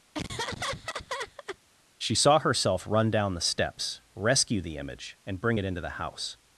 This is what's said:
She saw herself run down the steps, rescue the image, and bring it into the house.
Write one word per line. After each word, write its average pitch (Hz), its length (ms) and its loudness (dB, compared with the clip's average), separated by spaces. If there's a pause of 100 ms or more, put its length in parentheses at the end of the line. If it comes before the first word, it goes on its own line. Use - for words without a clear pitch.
(2000)
She - 160 0
saw 147 240 8
herself 117 500 2
run 110 220 4
down 104 240 2
the 85 60 -4
steps, - 600 -4 (120)
rescue 110 460 2
the 82 160 -6
image, 69 500 -10
and 95 140 -6
bring 117 180 2
it 98 100 0
into 87 160 -4
the 76 80 -6
house. - 480 -8 (200)